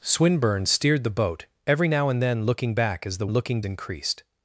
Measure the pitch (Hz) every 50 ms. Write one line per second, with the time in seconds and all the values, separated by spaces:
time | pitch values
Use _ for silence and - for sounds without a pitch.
0 | - - - - 160 175 180 156 123 110 101 98 95 - - - - 143 151 143
1 | 117 117 98 - 110 90 82 - - _ _ _ _ - 147 147 175 160 151 147
2 | 143 139 127 120 127 123 120 113 107 113 123 - 127 120 110 117 117 107 95 -
3 | - 98 95 92 107 98 107 123 - - 123 113 104 98 98 - - - 92 71
4 | - - - - _ _ _ _